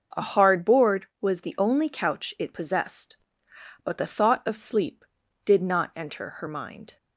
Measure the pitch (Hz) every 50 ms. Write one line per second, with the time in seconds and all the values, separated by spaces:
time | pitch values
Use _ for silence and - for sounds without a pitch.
0 | _ _ - - 196 - - 208 196 190 190 175 175 208 233 269 247 214 196 190
1 | - _ _ _ - 196 185 175 - 170 - - 196 220 262 285 311 302 - -
2 | 196 160 143 - - - - - 170 - - - 160 - 185 175 - - - -
3 | - _ - _ _ _ _ _ _ _ - - - - - _ _ - 170 -
4 | 151 165 - - 214 226 254 - _ - 214 - - - - 214 175 - - _
5 | _ _ _ _ _ _ _ _ _ - 202 180 180 180 180 175 160 - _ 165
6 | 165 147 - - - - - - - 151 151 147 120 90 - 73 - - - _
7 | _ _ _